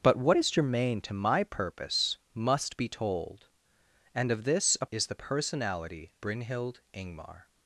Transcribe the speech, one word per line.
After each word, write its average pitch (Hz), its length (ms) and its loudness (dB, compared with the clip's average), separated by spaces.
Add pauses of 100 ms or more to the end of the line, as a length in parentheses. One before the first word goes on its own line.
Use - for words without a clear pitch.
But - 140 8
what 143 200 4
is 330 160 2
germane 123 520 2
to - 100 -8
my 107 300 2
purpose - 760 -4 (140)
must 127 440 0
be 120 100 -2
told, 95 640 -4 (680)
and 123 160 0
of 110 140 -2
this 160 360 4
a 135 100 0
is 110 160 -2
the - 80 -6
personality 92 960 -4 (100)
Brynhild 120 580 -6 (140)
Ingmar. 87 500 -12 (220)